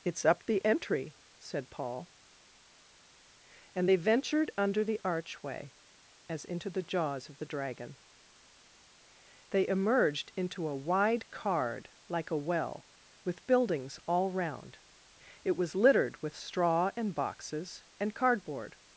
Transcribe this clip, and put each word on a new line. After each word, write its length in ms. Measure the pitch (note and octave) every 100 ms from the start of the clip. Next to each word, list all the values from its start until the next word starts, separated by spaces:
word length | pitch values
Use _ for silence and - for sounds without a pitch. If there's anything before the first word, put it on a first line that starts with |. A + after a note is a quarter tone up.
"It's 220 | F3+ E3
up 220 | D3+ F3 -
the 180 | G#3
entry," 480 | - C#4+ - D3+ C#3 - - -
said 320 | - D#3 B2+
Paul. 400 | - B2+ B2 F3 - - - - - - - - - - - - - - - -
And 140 | F#3 F3+
they 80 |
ventured 560 | F#3 F3 A#3 - D4+ D#4 -
under 260 | G3+ G3+
the 160 | G#3+ G#3+
archway, 680 | F#3+ E3 - - C#3+ B2 C#3 - - - - - -
as 140 | D#3+
into 260 | - F3 G3+
the 140 | F#3
jaws 460 | F3 F#3 D#3 C#3 -
of 100 | C#3
the 60 |
dragon. 500 | D3+ C#3+ C3+ A#2+ B2 C#3 - - - - - - - - - - - - - - -
They 160 | G3 F#3+
emerged 680 | F#3+ G3 B3+ E3+ D3 -
into 320 | - F3+ - D#3+
a 80 |
wide 560 | C#3 C#3+ F#3+ G#3 A#3 -
card, 600 | - G#3 E3+ B2 A2+ - - -
like 220 | E3+ D#3+
a 60 | D#3
well, 500 | C#3+ E3+ B2+ - - - - -
with 240 | F#3 F3 -
buildings 520 | B3+ A#3 D3+ C3 - -
all 240 | F3 F#3+
round. 480 | F#3 E3+ C3+ C3 - - - - - - -
It 100 | -
was 220 | E3 E3+ F3+
littered 440 | A#3+ A3+ B2+ B2
with 140 | D3+
straw 560 | - - - E3+ E3 F#3 -
and 180 | A3
boxes, 680 | D#3 B2 - - D#3 F#3 - - -
and 160 | G#3
cardboard. 600 | - B3+ A#3 - C3+ A2 - -